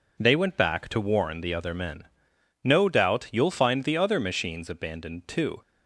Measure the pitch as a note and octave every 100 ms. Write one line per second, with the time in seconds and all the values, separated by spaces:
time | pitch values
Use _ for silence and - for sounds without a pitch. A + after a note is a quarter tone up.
0 | _ _ A2+ D3 F#3+ - F2 - - A#2
1 | G2+ G#2+ D#2+ E2 F2 E2+ E2+ F2 F2 D#2+
2 | - _ _ _ _ _ B2 D#3 G3 B2+
3 | F#2 A2+ - A2 E3 - A#2+ C3 C3+ D#3+
4 | G3+ G3+ F#2+ - F2+ E2 D#2+ - E2 D#2+
5 | D#2+ E2+ - - C3+ - _ _